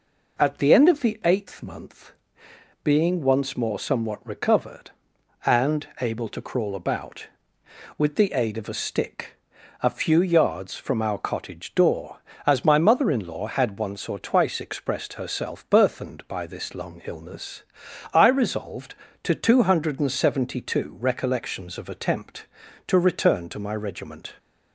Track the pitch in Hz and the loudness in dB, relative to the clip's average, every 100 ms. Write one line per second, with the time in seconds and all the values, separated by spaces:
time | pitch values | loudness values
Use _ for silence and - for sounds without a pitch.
0 | _ _ _ - 143 - 143 190 311 311 | _ _ _ 0 0 2 6 8 8 4
1 | 226 - 170 202 - - - 87 - - | 0 0 2 2 -2 -14 -12 -10 -14 -18
2 | - _ _ _ - - _ _ - 147 | -20 _ _ _ -20 -20 _ _ 2 2
3 | 170 180 131 135 139 - 113 107 - 123 | 2 2 2 2 0 -2 -2 -4 -2 -2
4 | 110 107 - 104 - 208 - - - _ | -2 -6 -10 -4 2 2 0 -18 -20 _
5 | _ _ _ _ - 120 135 151 - - | _ _ _ _ 2 2 2 -2 -6 -6
6 | 120 113 113 - - 131 104 98 131 104 | -4 -4 -6 -8 -6 -4 -4 -4 -2 -4
7 | - - - _ _ _ _ - - - | -6 -16 -20 _ _ _ _ -20 -20 -2
8 | 151 147 208 135 117 107 107 104 - - | 0 2 0 2 -2 -4 -8 -8 -4 -2
9 | - - - _ _ _ - _ 127 - | -4 -8 -16 _ _ _ -20 _ -2 0
10 | - 160 185 165 120 85 95 - - 117 | 2 2 4 4 4 -2 -10 -10 -4 -2
11 | 110 104 - 110 - 82 - - 175 90 | 0 -2 -4 -4 -6 -14 -6 2 2 2
12 | 76 - _ - - 131 - 151 175 254 | -6 -16 _ -4 0 2 4 4 4 4
13 | 240 127 87 82 107 - 123 101 101 101 | 2 0 -4 -8 -4 0 -2 0 -6 -4
14 | - 101 - 185 160 - - - - 113 | -8 -8 0 2 2 -4 -10 -8 -4 -4
15 | - - 90 - 98 85 _ 214 208 - | -6 -10 -8 -6 -6 -8 _ 6 6 0
16 | - - - 92 85 90 - 95 87 87 | -14 -14 -8 -8 -8 -10 -10 -10 -10 -10
17 | - 82 82 - - - _ - - - | -10 -10 -12 -12 -14 -16 _ -20 -20 -18
18 | - 156 208 269 226 - - 107 - - | 0 4 4 4 0 -2 -8 -12 -12 -20
19 | - _ - 160 - 254 185 175 156 135 | -20 _ -4 0 4 4 4 2 0 -2
20 | 143 - 156 135 123 123 - 147 78 92 | -2 2 2 2 -2 -4 -4 -4 -4 -4
21 | 127 - 127 123 - - 90 87 95 95 | -2 0 -2 -2 -4 -12 -10 -10 -10 -6
22 | - 120 - - - _ - - - 185 | -2 -2 -6 -20 -20 _ -20 -20 0 2
23 | 175 170 185 98 85 107 101 107 104 95 | 2 4 2 2 -4 -8 -6 -4 -4 -8
24 | 80 80 - - _ _ _ | -12 -14 -16 -20 _ _ _